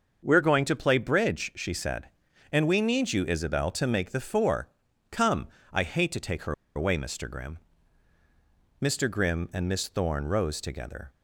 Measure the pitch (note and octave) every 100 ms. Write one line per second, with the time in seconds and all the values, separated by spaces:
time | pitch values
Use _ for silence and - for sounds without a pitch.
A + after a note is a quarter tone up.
0 | _ _ C3 E3 D#3+ C#3 C#3 D3 C#3+ C3
1 | G#2+ E3 A3 D#2+ - - - F2 - A#1+
2 | - _ _ _ - D3 D#3 F#3+ A3 B3
3 | C4 G2 F2+ E2 D#2+ C#2+ D2+ - C3 G#2+
4 | F2+ C3+ - G#3+ G3+ C2 - _ _ _
5 | _ - A3+ A2 - - - F#2+ F2 E3
6 | F3 - - E2 - D2 _ D2 F2+ E2
7 | B1+ - A#1 C2 C2+ E2+ _ _ _ _
8 | _ _ _ _ _ _ _ _ C#3 -
9 | C3 G#2 F2+ E2+ E2+ F#2 F2+ F#2+ - -
10 | E2+ D2 D2 G#2 E2 D2+ - C#2 A#1+ -
11 | - _